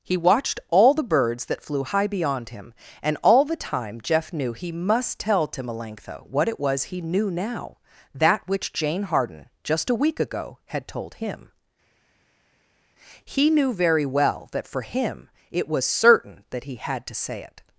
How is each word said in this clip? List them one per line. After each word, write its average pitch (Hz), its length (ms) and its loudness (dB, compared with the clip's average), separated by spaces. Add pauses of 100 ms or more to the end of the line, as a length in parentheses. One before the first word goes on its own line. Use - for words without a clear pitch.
He 180 140 -2
watched 180 420 2 (100)
all 226 240 8
the 294 100 0
birds 127 420 2
that - 180 -4
flew 143 200 -4
high 202 240 0
beyond 147 420 -2
him, 101 240 -14 (300)
and 151 180 0
all 240 240 8
the 302 100 -4
time 117 460 -6
Jeff 160 320 0
knew 131 200 -2
he 175 180 -6
must 196 480 0
tell 196 280 2
to 139 160 -8
Melanctha 113 640 -8
what 147 220 0
it - 100 -6
was 139 260 0
he 180 160 -6
knew 185 280 0
now, 185 480 -6 (360)
that 160 340 2
which 190 260 -4
Jane 160 300 -2
Harden, 131 460 -2 (140)
just - 260 -2
a 247 60 4
week 294 240 0
ago, 98 380 -4 (100)
had 139 200 -6
told 98 280 -8
him. - 360 -8 (1700)
He 285 260 0
knew 285 240 2
very 165 320 2
well 135 460 0
that 135 160 -6
for 131 140 -4
him 127 480 -6 (220)
it 170 180 -2
was 147 180 0
certain - 640 4
that 123 140 -8
he 135 100 -8
had 131 320 -6
to 117 80 -12
say 110 280 -6
it. - 200 -18 (160)